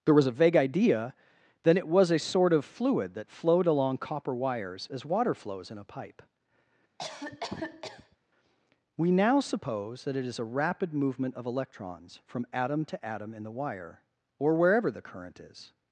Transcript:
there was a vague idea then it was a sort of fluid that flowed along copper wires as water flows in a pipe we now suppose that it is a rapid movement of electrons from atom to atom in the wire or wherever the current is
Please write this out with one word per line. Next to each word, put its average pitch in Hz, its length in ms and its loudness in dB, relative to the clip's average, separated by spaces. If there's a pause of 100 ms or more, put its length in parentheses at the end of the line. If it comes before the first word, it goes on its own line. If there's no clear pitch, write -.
there 160 80 6
was 143 140 6
a 131 40 0
vague 165 240 4
idea 139 580 2 (500)
then 165 140 6
it 170 100 -2
was 175 220 6
a 165 100 2
sort 180 340 4
of 151 120 2
fluid 156 480 -2
that 107 160 -10
flowed 175 380 2
along 135 320 2
copper 147 340 -6
wires 120 580 -6
as 123 140 -10
water 190 280 0
flows 98 360 -10
in 113 80 -12
a 101 60 -14
pipe - 380 -16 (2750)
we 175 140 2
now 220 280 4
suppose 117 640 -6
that 135 120 -6
it 131 100 -4
is 120 140 -8
a 117 40 -6
rapid 151 500 -4
movement 135 420 -2
of 123 100 -12
electrons 95 800 -10
from 120 260 -8
atom 131 340 -2
to - 200 -12
atom 110 280 -8
in 107 100 -12
the 110 80 -10
wire 107 500 -10 (380)
or 156 160 2
wherever 180 360 4
the 95 100 -12
current 90 380 -16
is - 320 -20 (200)